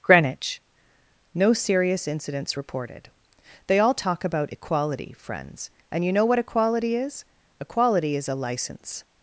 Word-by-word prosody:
(Greenwich), 180 - +6 0.7
no 195 +6 +6
serious 185 -5 +1
incidents 145 -2 -4
reported. 130 -3 -9 0.6
They 195 +2 +5
all 235 +4 +6
talk 185 -8 -2
about 160 -5 -2
equality, 150 -4 -3
friends, - - -10 0.2
and 165 +3 -1
you 180 - +1
know 210 +2 +4
what 245 +1 +4
equality 230 0 +1
is? 270 +4 -5 0.3
Equality 190 -12 +2
is 140 -1 -4
a 135 - -1
license 125 -2 -6
180 Hz, 135 wpm, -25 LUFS, 145-225 Hz, 0.7 s, Greenwich